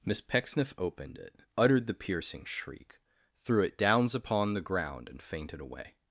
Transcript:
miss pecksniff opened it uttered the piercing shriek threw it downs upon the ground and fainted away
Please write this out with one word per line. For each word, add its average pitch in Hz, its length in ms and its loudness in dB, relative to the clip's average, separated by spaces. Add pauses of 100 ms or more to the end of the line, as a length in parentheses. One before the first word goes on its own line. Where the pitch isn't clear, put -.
miss 104 180 -2
pecksniff - 560 -2
opened 85 400 -6
it - 240 -18 (160)
uttered 123 300 6
the 110 60 -4
piercing 82 520 -4
shriek - 540 -12 (360)
threw 110 280 2
it - 140 -2
downs 117 380 4
upon 104 380 0
the 101 80 -2
ground 76 460 -4
and 65 140 -16
fainted 78 400 -8
away 64 340 -12 (140)